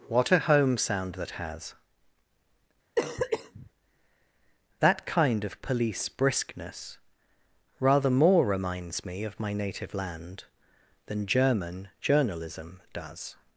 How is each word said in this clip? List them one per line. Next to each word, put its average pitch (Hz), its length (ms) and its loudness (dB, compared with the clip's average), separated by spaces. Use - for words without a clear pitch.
What 120 240 2
a 180 80 4
home 139 380 4
sound 92 380 -2
that 90 160 -8
has. 80 420 -10
That - 260 4
kind 123 380 2
of - 180 -8
police 117 460 -2
briskness - 920 -4
rather 135 300 4
more 151 360 6
reminds 92 600 -2
me 95 200 -6
of 104 140 -8
my 104 140 -2
native 101 400 -4
land 90 520 -6
than 104 200 -4
German 98 600 0
journalism 85 800 -2
does. 78 420 -12